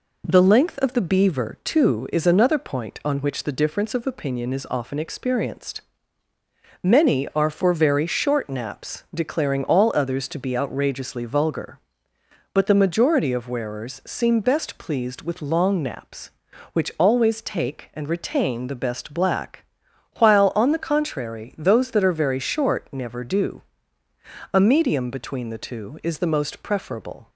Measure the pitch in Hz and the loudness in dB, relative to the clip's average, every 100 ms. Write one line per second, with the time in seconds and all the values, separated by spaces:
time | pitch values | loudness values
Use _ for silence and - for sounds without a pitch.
0 | _ _ - 185 185 220 339 - 254 247 | _ _ 2 6 6 6 4 -2 -2 0
1 | 170 190 196 135 - - - 320 220 110 | 0 2 2 0 -6 -8 -2 2 2 2
2 | 127 170 175 180 247 302 - 131 113 - | -2 0 2 4 4 2 -2 -6 -6 -6
3 | 151 139 139 - - 135 151 - 214 247 | -4 -2 -2 -4 -8 0 0 0 -2 -2
4 | 247 - 143 123 120 135 - 123 120 143 | -4 -6 -4 -4 -2 -4 -4 -6 -4 -6
5 | 160 - 247 254 127 - - - _ _ | -6 -6 -2 -2 -2 -6 -12 -14 _ _
6 | _ _ _ _ _ _ _ _ 180 240 | _ _ _ _ _ _ _ _ 2 4
7 | 330 135 143 156 151 - 180 165 151 143 | 4 2 -2 0 -2 0 0 4 2 2
8 | 170 - - 294 - 131 110 - - - | 0 -2 0 0 -2 -6 -6 -8 -14 -16
9 | _ 151 160 - 143 139 - 175 220 151 | _ -6 -4 -2 0 0 2 4 4 2
10 | 131 131 - 143 131 123 139 135 143 139 | 0 -2 -4 -6 -4 -2 -2 -2 -2 -2
11 | 127 123 117 147 156 131 - 135 _ _ | -6 -6 -2 0 0 -2 -10 -14 _ _
12 | _ _ _ _ _ 196 190 202 196 190 | _ _ _ _ _ 0 4 4 4 4
13 | 262 320 147 123 117 120 110 107 120 - | 4 4 2 -2 -2 -4 -4 -6 -8 -12
14 | - - 233 233 208 302 - - - 139 | -14 -2 2 2 2 -2 -4 -12 -6 -4
15 | 123 127 - - 143 165 185 190 135 - | -4 -6 -8 -6 -2 2 2 0 -2 -6
16 | _ - - _ _ - - 170 151 - | _ -20 -20 _ _ -20 -4 -4 -4 2
17 | 185 240 226 220 - 185 131 - - - | 2 4 2 0 -6 -4 -4 -6 -14 -10
18 | 147 175 - 302 165 120 127 131 127 123 | -4 -6 -2 0 0 -2 -6 -4 -4 -4
19 | - 147 185 110 67 - _ _ _ _ | -8 -2 0 0 -4 -16 _ _ _ _
20 | _ - 220 202 202 202 254 311 - 294 | _ 2 4 6 4 4 2 0 0 -2
21 | 294 - 117 113 113 - 156 233 247 214 | -2 -6 -6 -8 -12 -2 4 4 4 2
22 | 190 160 143 131 - - 262 127 - 135 | 2 2 0 0 -2 0 0 0 -4 -8
23 | 120 120 123 196 151 - _ _ _ _ | -6 -8 -2 -2 -2 -6 _ _ _ _
24 | _ _ - - - 190 202 294 294 147 | _ _ -20 -18 0 4 6 4 2 0
25 | 123 123 - 131 117 113 - 117 104 147 | -2 -6 -6 -6 -6 -8 -8 -8 -8 -6
26 | 170 160 165 151 147 - - 202 - 113 | -6 -2 0 0 -2 -8 -6 -6 -4 -10
27 | 95 85 - | -8 -12 -16